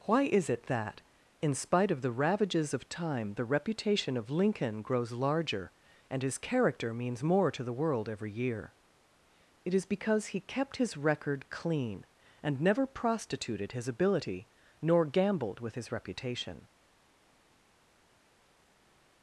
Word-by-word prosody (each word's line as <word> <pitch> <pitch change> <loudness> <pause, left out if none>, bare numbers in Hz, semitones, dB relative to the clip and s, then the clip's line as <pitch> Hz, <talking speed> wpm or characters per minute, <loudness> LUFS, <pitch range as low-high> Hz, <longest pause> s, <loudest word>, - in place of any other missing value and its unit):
Why 235 +7 +6
is 200 - +3
it 120 - 0
that, - - -3 0.4
in 150 -3 +2
spite 180 +8 +3
of 140 -7 -1
the 130 -3 0
ravages 165 - +2
of 130 -2 -3
time, 130 -12 -3
the 125 - -2
reputation 150 - +1
of 120 +1 -4
Lincoln 155 - +1
grows 120 +1 -1
larger 135 - 0 0.4
and 130 0 -3
his 135 -2 0
character 165 - +1
means 120 +1 -4
more 175 -1 +5
to 130 - -6
the 120 0 -4
world 135 -6 0
every 110 -1 -6
year? 120 -1 -3 0.9
It 180 - -2
is 190 -2 +3
because 215 +1 +1
he 195 - -3
kept 265 +10 -4
his 235 -10 +1
record 145 -2 0
clean, 130 - -3 0.4
and 145 -1 -1
never 210 +9 +5
prostituted 135 - -3
his 125 +1 -4
ability 165 - +1 0.3
nor 165 +1 +6
gambled 185 -4 +1
with 115 -2 -7
his 120 -1 -8
reputation. 115 +3 -6
145 Hz, 140 wpm, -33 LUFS, 120-185 Hz, 0.9 s, Why